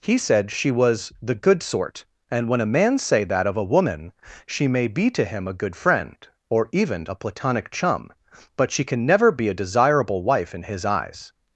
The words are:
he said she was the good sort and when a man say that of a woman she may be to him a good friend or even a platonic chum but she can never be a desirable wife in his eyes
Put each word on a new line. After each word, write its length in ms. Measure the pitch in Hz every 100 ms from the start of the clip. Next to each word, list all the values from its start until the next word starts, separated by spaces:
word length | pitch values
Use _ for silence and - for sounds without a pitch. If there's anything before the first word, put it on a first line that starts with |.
he 140 | - 240
said 320 | - 110 101
she 220 | - 143
was 420 | 120 123 113 - -
the 140 | 113
good 260 | 107 190 185
sort 440 | - 104 85 - _ _ _
and 180 | 120 117
when 100 | 123
a 60 |
man 320 | 107 135 214 269
say 260 | - 117
that 200 | 92 92
of 100 | 98
a 80 | 101
woman 500 | 98 156 170 78 85 _ - - -
she 200 | - 139
may 200 | 127 120
be 240 | 110 233
to 140 | -
him 220 | 101 107 95
a 60 |
good 220 | 92 101
friend 420 | - 180 135 73 - - _ _
or 200 | 113 113
even 340 | 180 202 90 82
a 60 |
platonic 560 | 95 110 - 131 120 -
chum 420 | - 180 85 - _ _ - - -
but 140 | 131
she 120 | -
can 220 | 135 123
never 260 | 123 196 233
be 160 | 131 110
a 60 |
desirable 720 | 92 95 113 131 147 107 98
wife 320 | 92 131 87
in 80 | 90
his 220 | 87 98
eyes 480 | 101 98 50 - - _ _